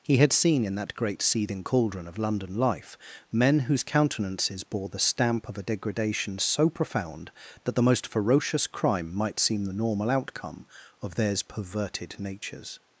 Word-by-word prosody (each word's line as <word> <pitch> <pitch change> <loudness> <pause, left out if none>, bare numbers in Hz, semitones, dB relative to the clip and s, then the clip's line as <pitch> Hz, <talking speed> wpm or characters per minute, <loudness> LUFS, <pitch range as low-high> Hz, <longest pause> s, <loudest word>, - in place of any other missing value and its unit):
He 140 -3 +4
had 145 +1 +7
seen 155 -9 +5
in 100 -1 -4
that 105 0 -6
great 110 -4 -3
seething 105 -4 +1
cauldron 105 -9 0
of 85 - -14
London 105 -4 -3
life 120 - -1 0.3
men 130 +6 +5
whose 130 0 +1
countenances 105 -10 0
bore 100 -2 -6
the - - -10
stamp 115 -3 +2
of 100 - -10
a 100 - -7
degradation 105 -1 -3
so 150 - +4
profound 150 - -5 0.3
that - - -3
the 120 - +3
most 125 0 +4
ferocious 130 +7 +2
crime 85 -4 -1
might 105 +1 -2
seem 105 -3 +3
the 95 - -5
normal 110 +1 -1
outcome 135 0 -4 0.4
of - - -8
theirs 105 -3 +1
perverted 100 -3 -7
natures. 100 0 -9
110 Hz, 165 wpm, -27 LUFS, 100-125 Hz, 0.4 s, had